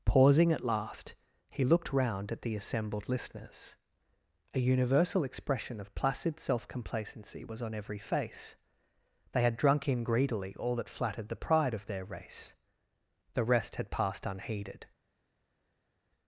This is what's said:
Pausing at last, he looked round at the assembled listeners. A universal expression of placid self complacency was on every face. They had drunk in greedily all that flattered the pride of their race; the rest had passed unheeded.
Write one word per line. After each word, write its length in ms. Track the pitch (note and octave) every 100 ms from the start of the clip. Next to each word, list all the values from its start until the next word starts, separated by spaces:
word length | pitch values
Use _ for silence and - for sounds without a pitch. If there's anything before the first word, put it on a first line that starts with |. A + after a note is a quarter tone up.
Pausing 460 | - C#3 C3+ C#3 E3+
at 140 | D#3+
last, 500 | B2 A2 A2 - - - _ _ _
he 160 | -
looked 280 | C3 D#3 -
round 380 | C3+ B2+ G2 G#2
at 100 | A#2
the 140 | A#2
assembled 520 | G#2 - A#2 G#2+ A2 -
listeners. 680 | A#2+ - - - - - - _ _ _ _ _ _ _
A 60 | C3
universal 640 | B2+ B2+ B2 C3+ F3 F#3+
expression 560 | C3+ - - C3 - G#2+
of 160 | G2
placid 440 | - C3+ C3+ E3+ D3
self 280 | - A#2+ -
complacency 800 | B2 A2+ A2+ G#2+ A2+ G#2+ -
was 180 | - A2+
on 120 | A2+
every 260 | A2 G2+ G#2
face. 560 | - D3+ A2 - - - _ _ _ _ _ _ _
They 120 | B2+
had 120 | A#2+ A2+
drunk 320 | C#3+ C#3+ -
in 140 | B2
greedily 540 | A#2 A#2 C3+ G#2+ F#2+ -
all 180 | A#2+ A#2+
that 140 | A2
flattered 400 | - A#2+ G#2+ G#2+
the 60 | A2+
pride 380 | - D#3+ C#3+
of 120 | G#2+ -
their 180 | G2
race; 500 | F#2+ F2 - - - - _ _ _ _ _ _ _
the 100 | -
rest 320 | A2+ A#2+ - -
had 160 | -
passed 340 | - G2 - G#2+
unheeded. 600 | F#2+ - G#2+ G2 - - _ _ _ _ _ _ _ _ _ _ _ _ _